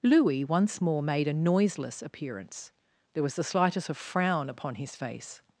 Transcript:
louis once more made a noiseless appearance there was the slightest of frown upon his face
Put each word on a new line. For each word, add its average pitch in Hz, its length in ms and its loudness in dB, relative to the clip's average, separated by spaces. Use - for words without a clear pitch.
louis 240 400 4
once 175 380 2
more 156 220 2
made 147 240 2
a 147 60 0
noiseless 165 680 2
appearance 123 720 -10
there 156 80 -2
was 143 140 -2
the 170 80 -2
slightest 180 440 2
of 151 100 -6
frown 180 520 0
upon 135 260 -8
his 139 200 -10
face 120 460 -10